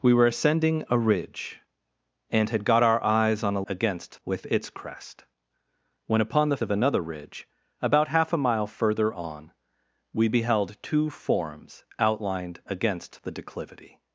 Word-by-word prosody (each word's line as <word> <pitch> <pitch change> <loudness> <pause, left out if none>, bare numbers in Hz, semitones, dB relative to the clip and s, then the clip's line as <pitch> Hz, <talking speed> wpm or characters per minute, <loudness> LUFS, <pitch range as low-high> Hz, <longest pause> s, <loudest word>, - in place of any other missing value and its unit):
We 125 -2 +6
were 120 0 +7
ascending 155 +6 +2
a 120 - +4
ridge, 110 -6 -1 0.7
and 110 -1 +2
had 110 -3 -2
got 115 -1 +5
our 115 -1 +4
eyes 110 0 +2
on 100 -1 0
a 100 - -1
against 95 -2 -4
with - - -4
its - - -1
crest, - - -13 0.8
when 110 0 +2
upon 150 +7 +2
the 140 - +1
of 110 - -3
another 105 0 +2
ridge 80 -3 -10 0.4
about 150 +1 +4
half 160 +1 +2
a 170 - +2
mile 115 -6 +1
further 110 0 0
on 80 -3 -10 0.6
we 110 0 +3
beheld 110 -3 0
two 155 0 0
forms 75 - -4 0.2
outlined 95 -5 -1
against 100 -2 -4
the - - -6
declivity. - - -12
110 Hz, 155 wpm, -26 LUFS, 100-120 Hz, 0.8 s, were